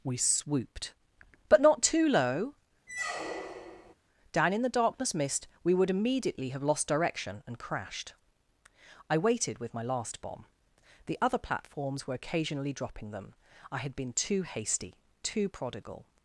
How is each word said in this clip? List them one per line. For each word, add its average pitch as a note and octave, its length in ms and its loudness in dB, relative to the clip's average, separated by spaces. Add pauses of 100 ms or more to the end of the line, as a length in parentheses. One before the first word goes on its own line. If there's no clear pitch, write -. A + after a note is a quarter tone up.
We B2+ 140 -2
swooped. - 760 0 (540)
But D5+ 140 10
not D4+ 220 8
too D#4+ 260 4
low! E3+ 460 2 (1800)
Down E3+ 200 4
in A3 100 0
the B3+ 60 0
darkness A#3 460 0
mist C#3+ 320 -2 (160)
we F3+ 120 4
would F#3 140 6
immediately F#3+ 600 0
have C3+ 140 -6
lost D3 260 2
direction, D3 580 -2
and - 100 -8
crashed. - 580 -8 (960)
I D#3 80 4
waited E3+ 420 2
with A#2 140 -8
my A2+ 100 -4
last A#2+ 380 -4
bomb. - 260 -12 (600)
The E3 140 -4
other A3+ 180 2
platforms C#3 680 -6
were C3 100 -4
occasionally C#3+ 580 -2
dropping A2+ 400 -8
them: G#2 220 -12 (360)
I C#3 80 -6
had C3 160 -6
been B2+ 180 -6
too G3 300 0
hasty, - 540 -6 (260)
too G3+ 260 -2
prodigal. A2+ 560 -10 (200)